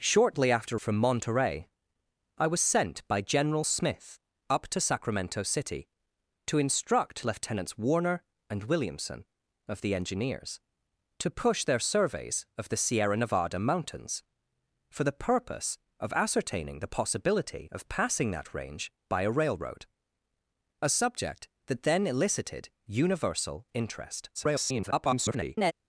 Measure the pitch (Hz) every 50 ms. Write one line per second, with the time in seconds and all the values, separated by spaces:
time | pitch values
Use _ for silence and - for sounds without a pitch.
0 | - - - 202 240 214 - 147 135 127 120 113 - - 120 107 - - 107 104
1 | 113 127 127 117 - 117 113 127 131 101 73 76 - _ _ _ _ _ _ _
2 | _ _ _ _ _ _ _ - 156 160 165 170 - - - 226 147 92 - -
3 | - _ 104 104 101 - - 143 147 151 156 156 156 - - - 180 147 101 -
4 | - - - - _ _ _ _ _ _ 135 151 - - - - - - 135 -
5 | - 120 107 101 90 87 - 104 98 - - 151 139 - - 69 - _ _ _
6 | _ _ _ _ _ _ _ _ _ - 160 151 139 135 - - - - 233 254
7 | 165 - - - - 117 107 - - - 117 101 87 - - - 104 127 156 170
8 | 170 175 180 175 _ _ _ _ _ _ 110 101 101 113 165 170 127 87 69 -
9 | - - 69 - - _ _ _ _ _ _ _ _ - 107 - - 104 98 90
10 | 90 - 101 95 117 135 95 - - - - - _ _ _ _ _ _ _ _
11 | _ _ _ _ - 135 - - - 240 214 - - - 135 117 - - - 208
12 | 202 151 - 76 60 58 - - - _ _ - 107 - 113 - - - 120 107
13 | 104 101 101 110 120 110 104 92 85 87 87 90 101 127 165 185 - - - 65
14 | 57 - - - _ _ _ _ _ _ _ _ _ _ _ _ _ _ - -
15 | 147 143 - _ - - 247 247 - - - - - - - _ _ _ _ _
16 | - 107 - 160 208 220 - 233 - - - 90 76 71 71 73 104 - - -
17 | 110 - - 107 - 175 208 202 - - - - - - - 101 - _ - -
18 | 208 247 - - 143 110 90 76 - - - 71 67 67 73 87 - - _ _
19 | _ _ - 92 95 107 117 147 156 147 107 78 71 62 - - - _ _ _
20 | _ _ _ _ _ _ _ _ _ _ _ _ _ _ _ _ 151 143 - -
21 | 240 247 - - - 80 - - - _ _ _ _ - 135 - - 151 160 185
22 | 208 170 123 127 175 202 - - 107 - - 64 - - _ _ _ - 101 117
23 | 156 180 196 156 - 95 80 - - - 71 76 - _ - 120 117 - - -
24 | - - - - - - _ - - 151 151 135 - - 135 117 92 - 131 156
25 | - 135 127 127 - - - 120 85 67 - 220 196 170 - _ _